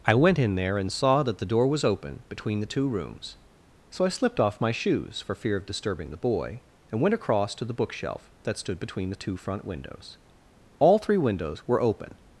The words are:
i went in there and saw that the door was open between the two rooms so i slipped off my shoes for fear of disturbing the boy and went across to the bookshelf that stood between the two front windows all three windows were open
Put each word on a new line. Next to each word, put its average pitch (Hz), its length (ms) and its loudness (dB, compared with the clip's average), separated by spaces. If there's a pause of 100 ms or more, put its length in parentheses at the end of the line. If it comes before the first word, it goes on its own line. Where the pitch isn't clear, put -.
i 110 120 6
went 160 240 6
in 107 160 2
there 92 240 0
and 98 120 -2
saw 135 320 4
that 117 140 -2
the - 80 -4
door 113 220 4
was 143 160 0
open 92 440 -2
between 104 320 -4
the 104 120 -6
two 139 180 0
rooms 80 480 -8 (540)
so - 120 -2
i 185 60 2
slipped - 300 -2
off 104 220 2
my 190 100 2
shoes - 500 -2
for 101 140 -6
fear 101 220 -2
of 95 100 -6
disturbing 92 420 -6
the 64 80 -10
boy 104 460 -4 (280)
and 110 100 -2
went 202 120 4
across 104 420 0
to - 100 -6
the 120 80 -6
bookshelf - 580 -6 (100)
that 110 160 -4
stood 95 220 -6
between 95 320 -6
the 95 100 -8
two 95 160 -4
front 98 260 -6
windows - 540 -10 (600)
all 175 180 8
three 208 220 2
windows 90 480 -2
were 123 140 2
open 104 360 -2 (240)